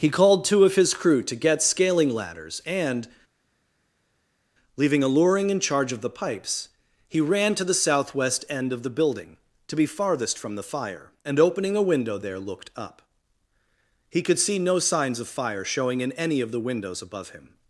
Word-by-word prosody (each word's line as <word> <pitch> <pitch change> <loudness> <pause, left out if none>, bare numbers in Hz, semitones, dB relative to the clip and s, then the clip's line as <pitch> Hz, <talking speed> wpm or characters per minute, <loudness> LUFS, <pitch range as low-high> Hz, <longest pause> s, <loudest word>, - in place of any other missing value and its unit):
He 155 - +4
called 195 +4 +5
two 200 -1 +7
of 190 - +4
his 190 -2 +4
crew 155 -8 +3
to 125 - -5
get 155 +5 +2
scaling 165 -1 +4
ladders, 85 -9 -8
and, 150 -10 -3 1.7
leaving 145 +1 +2
Alluring 175 +9 +3
in 195 -1 -1
charge 140 -5 0
of 120 - -9
the - - -4
pipes, - - -5 0.4
he 160 - 0
ran 205 +6 +2
to 190 - -1
the 190 0 -1
southwest 140 -7 +1
end 130 -3 -4
of 120 -1 -8
the 135 - -4
building, 155 +5 -2 0.3
to - - -7
be 155 - +4
farthest 185 - -2
from 105 - -9
the 100 0 -10
fire, - - -9
and 145 0 -2
opening 195 +5 +3
a 200 -3 +2
window 125 - 0
there, 100 -2 -9
looked 95 +1 -11
up. - - -13 1.1
He 170 - -1
could 175 0 +1
see 200 +3 +2
no 180 0 +1
signs 150 -9 0
of 120 - -9
fire 105 -5 -5
showing 125 +2 -2
in 125 +1 -3
any 165 -5 -2
of 115 -2 -5
the 120 - -4
windows 115 -6 -6
above - - -12
him. - - -22
150 Hz, 185 wpm, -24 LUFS, 125-180 Hz, 1.7 s, two